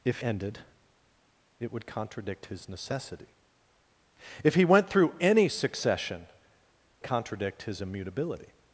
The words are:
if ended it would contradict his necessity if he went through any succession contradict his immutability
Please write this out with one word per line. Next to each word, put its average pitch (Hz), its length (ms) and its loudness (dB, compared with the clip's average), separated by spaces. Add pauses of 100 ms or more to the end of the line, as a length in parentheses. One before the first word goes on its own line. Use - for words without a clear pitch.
if - 180 0
ended 104 380 -4 (1000)
it 120 120 -6
would 117 160 -8
contradict 107 600 -8
his 95 220 -12
necessity - 640 -10 (1080)
if 151 120 6
he 180 100 8
went 190 240 6
through 185 320 4
any 196 280 6
succession 95 760 -2 (760)
contradict 107 600 -4
his 101 200 -8
immutability 95 720 -8 (220)